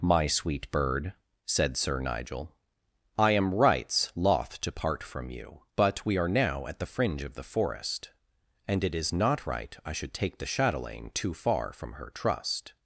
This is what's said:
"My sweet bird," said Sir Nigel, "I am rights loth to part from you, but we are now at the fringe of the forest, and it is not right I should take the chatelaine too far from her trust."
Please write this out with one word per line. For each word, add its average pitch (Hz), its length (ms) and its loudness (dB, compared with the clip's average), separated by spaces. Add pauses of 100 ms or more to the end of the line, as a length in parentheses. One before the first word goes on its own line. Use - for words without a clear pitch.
"My 85 220 6
sweet 73 460 -2
bird," 71 420 0 (320)
said 69 320 0
Sir 67 220 -2
Nigel, 65 560 -6 (640)
"I 107 120 6
am 98 220 4
rights 101 640 4
loth 90 460 2
to 85 100 -4
part 78 320 -2
from 64 260 -8
you, 60 320 -12 (140)
but 101 300 2
we 104 120 2
are 87 100 4
now 87 380 0
at - 140 -8
the 87 80 -4
fringe 87 340 0
of 67 140 -8
the 64 80 -8
forest, - 680 -4 (580)
and 98 160 2
it 85 120 0
is 82 180 -2
not 113 320 2
right 58 400 -6
I 78 80 -6
should - 200 -6
take - 260 -4
the 69 80 -4
chatelaine 62 680 -2
too - 220 -2
far 62 360 0
from - 220 -10
her - 160 -12
trust." - 640 -4 (120)